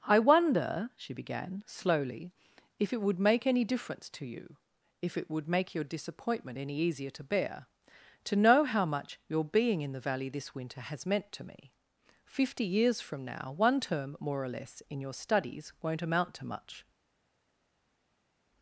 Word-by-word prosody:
"I 210 Hz, -, +8 dB
wonder," 285 Hz, -3 st, +6 dB
she -, -, -10 dB
began, 190 Hz, +2 st, -7 dB
slowly, 165 Hz, 0 st, -1 dB, 0.5 s
"if 205 Hz, -, +1 dB
it 235 Hz, -4 st, -2 dB
would 200 Hz, -2 st, +1 dB
make 215 Hz, +5 st, +5 dB
any 250 Hz, -2 st, +4 dB
difference 245 Hz, +2 st, -4 dB
to -, -, -10 dB
you -, -, -12 dB, 0.4 s
if 175 Hz, -2 st, -4 dB
it -, -, -4 dB
would 155 Hz, -1 st, -4 dB
make 180 Hz, +2 st, 0 dB
your 160 Hz, -, -1 dB
disappointment 160 Hz, -, -5 dB
any 140 Hz, +2 st, -6 dB
easier 155 Hz, -4 st, -1 dB
to 150 Hz, -, -13 dB
bear 190 Hz, +7 st, -2 dB, 0.6 s
to 205 Hz, -, 0 dB
know 235 Hz, +8 st, +9 dB
how 215 Hz, -10 st, +2 dB
much 145 Hz, -3 st, -5 dB
your 160 Hz, 0 st, 0 dB
being 215 Hz, +3 st, +3 dB
in 140 Hz, -1 st, -5 dB
the 135 Hz, -, -7 dB
Valley 135 Hz, +1 st, -3 dB
this 145 Hz, 0 st, -8 dB
winter 130 Hz, 0 st, -10 dB
has 145 Hz, +5 st, -9 dB
meant 205 Hz, +1 st, -1 dB
to -, -, -9 dB
me. -, -, -18 dB, 0.5 s
Fifty 265 Hz, -2 st, -1 dB
years 225 Hz, +4 st, +3 dB
from 140 Hz, -4 st, -9 dB
now 130 Hz, +1 st, -8 dB
one 235 Hz, -, +4 dB
term 145 Hz, -, -3 dB
more 140 Hz, -2 st, -3 dB
or 130 Hz, -, -4 dB
less 135 Hz, +2 st, -10 dB
in 140 Hz, -2 st, -7 dB
your 135 Hz, 0 st, -7 dB
studies 190 Hz, -, -1 dB
won't 160 Hz, 0 st, -3 dB
amount 175 Hz, +1 st, +1 dB
to -, -, -11 dB
much. -, -, -10 dB
170 Hz, 175 wpm, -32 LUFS, 145-215 Hz, 0.6 s, know